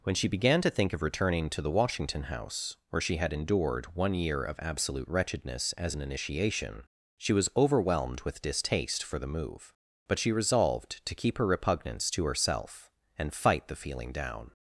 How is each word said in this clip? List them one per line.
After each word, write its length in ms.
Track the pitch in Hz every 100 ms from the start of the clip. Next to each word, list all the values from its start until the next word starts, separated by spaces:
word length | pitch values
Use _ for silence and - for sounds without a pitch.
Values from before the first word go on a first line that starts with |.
When 120 | -
she 120 | 92 104
began 340 | 98 123 165
to 100 | 180
think 220 | - 95
of 100 | 85
returning 440 | 78 - 95 85 78
to 100 | -
the 80 | 76
Washington 540 | 87 120 - 73 76
house 540 | 76 - - - - - _
where 120 | 85
she 160 | - 82
had 160 | 82
endured 640 | 76 80 101 76 62 -
one 200 | 85 98
year 280 | 92 82 71
of 160 | 55 -
absolute 480 | 80 76 - 67 -
wretchedness 680 | 90 92 - - 62 -
as 200 | - 87
an 100 | 76
initiation, 840 | 69 67 - 76 107 - - 52 - _ _ _
she 160 | -
was 160 | 101 95 -
overwhelmed 640 | 139 139 90 82 64 62
with 200 | 73 -
distaste 600 | 76 - - 101 62 -
for 160 | - -
the 80 | 69
move, 460 | 80 151 - - _ _ _ -
but 100 | -
she 140 | 113
resolved 760 | 110 107 123 82 60 - -
to 100 | -
keep 220 | - 120 -
her 100 | 101
repugnance 600 | 87 - 85 - 57 -
to 120 | -
herself, 680 | 76 - - 64 - - - _ _ -
and 160 | 76
fight 340 | - 127 82 -
the 80 |
feeling 380 | 71 71 65 60
down. 380 | 73 65 55 57 _